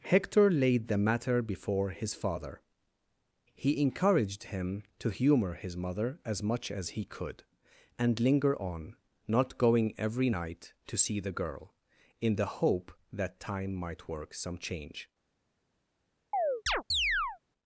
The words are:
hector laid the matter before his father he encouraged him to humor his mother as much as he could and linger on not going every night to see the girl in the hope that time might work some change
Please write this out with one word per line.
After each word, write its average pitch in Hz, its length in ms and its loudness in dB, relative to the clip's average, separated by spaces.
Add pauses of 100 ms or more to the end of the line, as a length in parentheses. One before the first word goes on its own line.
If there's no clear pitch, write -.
hector 202 480 6
laid 131 360 4
the 104 100 2
matter 120 440 2
before 98 500 -2
his - 240 -6
father 80 460 -4 (920)
he 139 280 0
encouraged 139 640 2
him 95 380 -4 (160)
to - 100 0
humor 117 440 4
his 87 240 -8
mother 98 480 -4
as 101 180 -4
much 113 280 -2
as 98 180 -4
he 107 160 -4
could - 380 -10 (560)
and 120 220 2
linger 139 400 2
on 82 360 -8 (300)
not 123 320 0
going 117 400 4
every 120 320 0
night 85 460 -6 (120)
to 117 100 -6
see 104 220 0
the 98 140 -4
girl 80 400 -6 (480)
in 110 140 2
the 101 100 0
hope 101 480 0 (180)
that 98 300 -6
time 98 340 -4
might 87 320 -8
work 76 280 -8
some 90 260 -8
change - 500 -10 (2500)